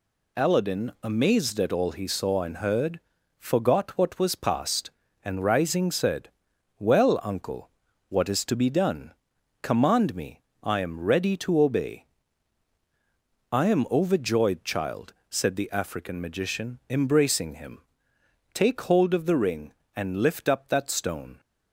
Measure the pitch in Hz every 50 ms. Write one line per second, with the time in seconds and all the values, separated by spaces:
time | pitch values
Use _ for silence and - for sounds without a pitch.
0 | _ _ _ _ _ _ _ - 131 170 180 131 101 98 95 95 113 123 - _
1 | - 113 107 110 131 185 240 233 156 - 107 107 95 87 92 87 90 87 80 -
2 | 95 90 - - - 98 98 95 90 82 82 - 107 101 104 117 139 165 170 165
3 | _ _ _ _ _ _ _ _ - - - 120 113 120 139 190 202 - - -
4 | 185 180 - - 185 180 - _ - 110 82 69 - - - - - - _ _
5 | _ _ _ _ _ 101 95 95 92 101 110 131 165 160 - 180 185 180 170 -
6 | - 104 80 69 - - _ _ _ _ _ _ _ _ _ _ 101 104 131 190
7 | 247 269 160 - - 104 98 90 - - 67 64 - _ _ _ _ _ _ _
8 | _ _ 95 95 90 95 101 - - - 123 117 127 127 135 175 190 160 87 73
9 | 67 76 _ _ _ _ _ _ _ _ _ _ - - 117 117 131 160 220 247
10 | 220 147 92 90 76 67 - _ _ _ _ _ - 107 107 101 92 85 82 82
11 | 82 98 127 175 180 196 196 185 - - 175 151 151 143 117 95 73 58 55 -
12 | _ _ _ _ _ _ _ _ _ _ _ _ _ _ _ _ _ _ _ _
13 | _ _ _ _ _ _ _ _ _ _ - 123 156 208 220 147 120 - - 143
14 | 190 180 196 170 127 110 113 113 113 101 92 82 _ - - 92 78 69 55 50
15 | - - _ _ _ _ - - - 101 92 95 101 - - 101 95 - - 90
16 | - - 90 87 87 85 82 95 95 92 - - 110 120 123 - _ _ 123 139
17 | 139 127 147 151 147 135 - - 90 80 71 71 73 67 58 - _ _ _ _
18 | _ _ _ _ _ _ _ _ _ _ _ - 185 247 247 - - - 180 180
19 | 180 180 180 175 160 165 170 139 104 92 85 78 76 76 _ _ _ _ _ 104
20 | 101 95 92 95 113 156 - - _ - 139 - _ _ 143 139 135 - - -
21 | - 90 82 76 65 64 64 - _ _ _ _ _ _